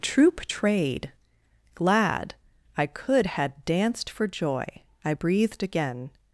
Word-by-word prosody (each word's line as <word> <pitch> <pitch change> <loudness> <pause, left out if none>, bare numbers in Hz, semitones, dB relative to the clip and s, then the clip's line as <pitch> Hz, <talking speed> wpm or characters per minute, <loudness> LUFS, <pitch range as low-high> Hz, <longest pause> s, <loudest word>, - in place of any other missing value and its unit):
troop 320 +6 +5
trade. 185 -12 0 0.6
Glad! 200 +6 +2 0.4
I - - +2
could 265 -6 +1
had 145 -5 -3
danced 210 +8 0
for 215 - -2
joy. 145 -9 -3 0.4
I 155 - 0
breathed 195 +8 +1
again. 140 -8 -3
180 Hz, 115 wpm, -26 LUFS, 145-215 Hz, 0.6 s, troop